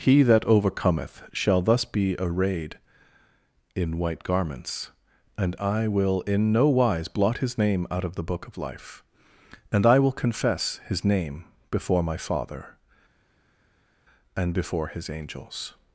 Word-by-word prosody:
He 140 +2 +7
that 115 -4 +6
overcometh 100 -5 +1
shall 95 -3 +2
thus 115 +6 +3
be 95 -3 -1
arrayed 90 -2 -2 1.0
in 85 -2 -2
white 85 -2 -3
garments; 90 -8 -3 0.5
and 90 -4 -1
I 105 +2 0
will 95 -2 +1
in 105 +2 +1
no 120 +7 +5
wise 115 - +2
blot 100 +6 +1
his 125 -2 -3
name 105 -5 +1
out 90 +1 -2
of 90 0 -5
the - - -4
book 85 +1 -6
of - - -18
life, - - -10 0.7
and 100 +1 +3
I 120 +3 +8
will 135 0 +4
confess 120 -3 -1
His - - -3
name 85 -6 0 0.2
before 90 -1 +1
My 80 -1 -3
Father, - - -6 1.6
and 90 -2 -1
before 85 -3 -3
His 85 - -9
angels. 75 -1 -9
95 Hz, 145 wpm, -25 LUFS, 85-110 Hz, 1.6 s, I